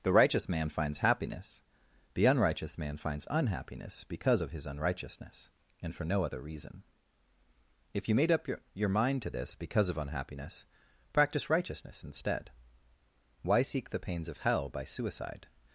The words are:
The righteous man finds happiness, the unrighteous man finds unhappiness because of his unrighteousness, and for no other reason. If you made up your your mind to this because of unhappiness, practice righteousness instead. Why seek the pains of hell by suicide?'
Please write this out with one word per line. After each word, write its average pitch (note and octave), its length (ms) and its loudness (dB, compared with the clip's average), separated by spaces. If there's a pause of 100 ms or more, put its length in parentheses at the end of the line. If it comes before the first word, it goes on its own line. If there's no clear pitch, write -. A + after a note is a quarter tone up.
The F#2 100 4
righteous A#2+ 360 6
man D#2+ 200 2
finds D2+ 300 -2
happiness, - 640 -2 (540)
the F#2 100 4
unrighteous G2 520 2
man D2+ 200 -4
finds D2 320 -4
unhappiness F#2+ 760 -2
because A2 380 2
of D2+ 140 -2
his D2+ 120 -6
unrighteousness, - 880 -4 (320)
and E2 100 -4
for E2 120 -6
no F#2+ 180 2
other C#2+ 180 -2
reason. D2+ 420 -10 (1080)
If G2+ 140 -2
you G#2+ 80 4
made D#3 160 4
up D#3+ 160 2
your - 140 -4 (120)
your G2+ 160 0
mind A#2+ 340 2
to E2 80 -4
this B1+ 260 -4
because F#2 340 2
of D#2+ 80 0
unhappiness, C#2 720 -6 (460)
practice D3 360 2
righteousness - 540 -2
instead. - 480 -4 (920)
Why G#2+ 220 4
seek - 300 -2
the - 80 -2
pains E2+ 280 -4
of D#2 120 -8
hell F#2+ 280 0
by C2+ 160 -6
suicide?' - 640 -6 (260)